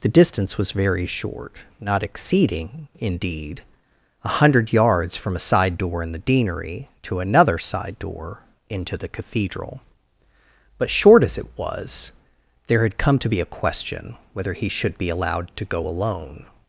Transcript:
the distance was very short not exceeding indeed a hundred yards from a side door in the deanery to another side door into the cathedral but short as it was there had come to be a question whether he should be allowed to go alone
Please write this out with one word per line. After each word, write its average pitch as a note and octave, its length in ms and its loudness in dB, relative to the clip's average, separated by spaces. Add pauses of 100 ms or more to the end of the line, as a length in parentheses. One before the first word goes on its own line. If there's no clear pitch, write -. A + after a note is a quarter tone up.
the A2+ 80 2
distance A2+ 480 4
was G2+ 140 -2
very F#2+ 340 0
short - 480 -10 (260)
not G2+ 220 0
exceeding C#3 880 -2 (120)
indeed E2 600 -6 (640)
a - 160 -4
hundred C3+ 340 6
yards G#2 420 2
from F#2+ 200 -6
a E2+ 100 -2
side F#2+ 320 2
door E2+ 240 -4
in E2 100 -6
the E2 140 -10
deanery G2 640 -2 (140)
to A2+ 160 -4
another G2+ 400 4
side F2+ 400 -4
door E2+ 440 -10 (240)
into F#2+ 300 -6
the F2+ 100 -8
cathedral - 760 -6 (960)
but A#2+ 100 -2
short G#3 340 8
as - 140 -2
it - 80 -6 (100)
was - 560 -4 (560)
there A2+ 160 4
had A2 140 0
come C#3 220 4
to A#2 100 -2
be G2+ 120 0
a - 160 -8
question - 580 -6 (180)
whether A#2+ 200 -4
he G2+ 160 -4
should - 280 -4
be F2+ 120 -2
allowed F2 460 -4
to G#2+ 100 -8
go E2 220 -4
alone E2 600 -6 (240)